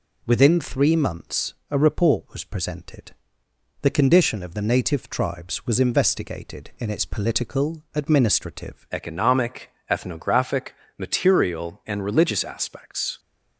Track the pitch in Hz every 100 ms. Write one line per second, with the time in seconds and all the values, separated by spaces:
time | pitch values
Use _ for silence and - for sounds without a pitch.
0 | _ _ - 110 143 170 - 131 147 160
1 | 120 82 - - - _ _ 147 151 -
2 | 175 101 _ - - 95 - 85 - -
3 | - - _ _ _ _ _ _ 139 -
4 | 135 175 - 104 90 98 104 127 - 139
5 | - - 98 85 90 - - 113 127 117
6 | - - - 87 90 78 76 - 110 107
7 | - - 104 - 120 135 147 165 _ 151
8 | 139 147 117 - 87 - 80 - _ 87
9 | - 82 113 131 117 - - _ _ 95
10 | 92 82 98 117 127 135 - _ _ -
11 | 95 - 185 185 95 82 85 95 - 101
12 | 98 117 170 104 82 65 - - - -
13 | - - _ _ _